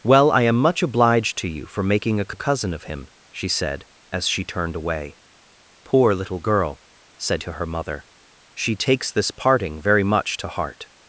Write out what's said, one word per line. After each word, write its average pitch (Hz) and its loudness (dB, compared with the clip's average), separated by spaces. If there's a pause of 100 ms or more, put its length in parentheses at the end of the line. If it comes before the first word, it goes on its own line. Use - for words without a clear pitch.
"Well, 135 6
I 120 4
am 117 4
much 147 2
obliged 117 2
to - -6
you 76 -8
for - -4
making 104 0
a 101 -6
a - -12
cousin 127 -2
of 78 -8
him," 71 -10 (220)
she - -8
said, 71 -4 (260)
as 92 -4
she - -2
turned 85 -4
away. 78 -6 (680)
"Poor 127 4
little 92 -4
girl," 90 0 (340)
said 85 -4
to 85 -8
her 80 -6
mother, 82 -6 (480)
"she 110 -4
takes 131 0
this - -2
parting 98 0
very 101 2
much 101 0
to - -10
heart." - -8 (200)